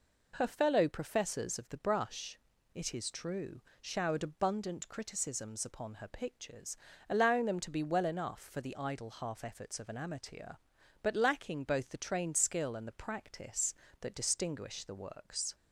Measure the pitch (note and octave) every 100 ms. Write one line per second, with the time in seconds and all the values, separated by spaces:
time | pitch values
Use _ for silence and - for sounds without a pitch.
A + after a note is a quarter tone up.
0 | _ _ _ - B3 - D4+ C4 D#3+ -
1 | D3+ A3 F#3 - A#2 - - C#3+ G3+ G#3
2 | A2+ - - - _ _ _ - E3 B2
3 | - - E3 F#3+ D#3+ - _ - - -
4 | F3 D#3 E3 - F#3+ G#3+ G3 F3 - -
5 | G#3+ G3 D#3 B2+ A2 A2 A#2+ - A2+ A2
6 | G#2 - B3 _ - A2 - - - -
7 | - G#3 A3+ A#3+ A3+ F3+ - D#3 D3+ F3
8 | F3 E3+ E3 - - C#3+ B2+ - C#3 C#3
9 | A2+ - A#2+ A2 A#2 - A#2 - A2+ A2+
10 | E3 C#3+ - - - - _ _ - _
11 | G#3+ A3 A#3+ C#4+ - D3+ C3+ C#3 - -
12 | - F#3 E3+ D3+ - F3 C#3+ A2+ A2+ -
13 | - G#3+ - - - - - - - -
14 | A#2+ - - - F3 C3+ G#2 - - G2
15 | F#2+ - _ - - - _